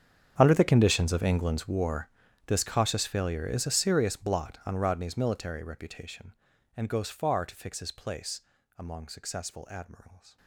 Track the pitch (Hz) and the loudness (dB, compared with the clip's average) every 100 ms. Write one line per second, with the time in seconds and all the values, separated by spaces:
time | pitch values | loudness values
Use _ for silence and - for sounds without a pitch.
0 | _ _ _ - 135 160 175 127 104 - | _ _ _ 6 8 8 8 8 8 4
1 | 85 87 92 90 85 78 - 95 85 76 | 2 2 2 2 2 -2 -2 -2 0 -2
2 | - _ _ _ - 101 - 117 110 110 | -6 _ _ _ -4 -2 0 0 0 0
3 | - 101 90 82 87 127 143 - 196 175 | -2 -2 -2 -2 -4 -2 0 0 2 2
4 | 107 - 104 92 76 - - 95 98 87 | 2 -2 0 0 -2 -10 -6 0 0 0
5 | 87 120 123 101 92 80 80 78 82 - | -4 -2 -2 -2 -6 -8 -10 -12 -14 -14
6 | - - 92 _ _ _ _ - 113 113 | -14 -16 -18 _ _ _ _ -8 -2 -2
7 | 104 - 156 110 87 - - - 87 - | -4 -4 0 0 -2 -10 -12 -10 -10 -10
8 | - 80 - - _ _ _ - 87 82 | -8 -8 -8 -10 _ _ _ -14 -10 -10
9 | 80 - - 98 - - - 98 90 - | -12 -12 -8 -8 -8 -14 -14 -14 -14 -18
10 | - 95 - _ | -20 -20 -20 _